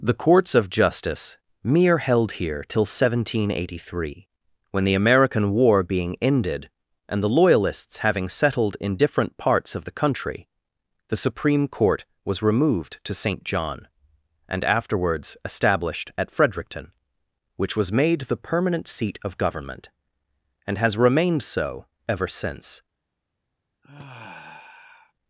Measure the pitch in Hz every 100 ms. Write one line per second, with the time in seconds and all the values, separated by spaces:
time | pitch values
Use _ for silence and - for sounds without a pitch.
0 | 104 113 - 180 180 127 98 110 95 -
1 | 87 76 - - _ _ 110 156 180 165
2 | - 120 113 - 85 73 71 110 104 -
3 | 123 120 107 110 104 87 87 85 - 87
4 | 78 71 _ _ _ _ _ 98 95 98
5 | 107 131 135 110 101 104 127 101 87 92
6 | 87 90 131 139 90 71 73 _ _ _
7 | - 101 101 131 180 127 92 - - -
8 | 110 101 92 - 147 131 107 - 101 95
9 | 143 - 113 - 139 107 - - - -
10 | 147 123 - - - _ _ _ _ _
11 | _ 107 135 - 151 143 143 - 104 82
12 | - _ - 98 107 110 151 98 73 -
13 | - 98 107 92 - 95 80 71 - _
14 | _ _ _ _ _ 95 76 107 - 101
15 | 90 80 - - - - 113 95 82 -
16 | - - 95 - 143 85 - 71 - _
17 | _ _ _ _ _ - 95 - 92 110
18 | 160 165 131 117 - 170 185 170 - -
19 | 107 - 98 - 92 80 69 62 - _
20 | _ _ _ _ _ _ - 98 117 104
21 | 123 139 175 160 - - 73 64 - _
22 | - 95 90 - 98 71 - - _ _
23 | _ _ _ _ _ _ _ _ _ 143
24 | 139 123 110 - - - - - - -
25 | _ _